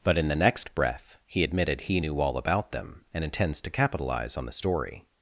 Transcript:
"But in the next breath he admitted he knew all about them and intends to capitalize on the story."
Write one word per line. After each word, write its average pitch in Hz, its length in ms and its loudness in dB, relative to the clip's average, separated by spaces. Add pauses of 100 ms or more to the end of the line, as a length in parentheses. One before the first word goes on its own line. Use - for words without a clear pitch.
"But 87 140 4
in 80 100 2
the 73 80 2
next 90 380 2
breath - 520 -2
he - 180 2
admitted 76 400 2
he 92 180 2
knew 76 220 0
all 67 180 0
about 92 340 0
them - 400 -10
and 82 120 -4
intends 78 380 0
to - 80 -8
capitalize 65 680 -2
on 64 100 -6
the 58 60 -4
story." 80 520 -2 (180)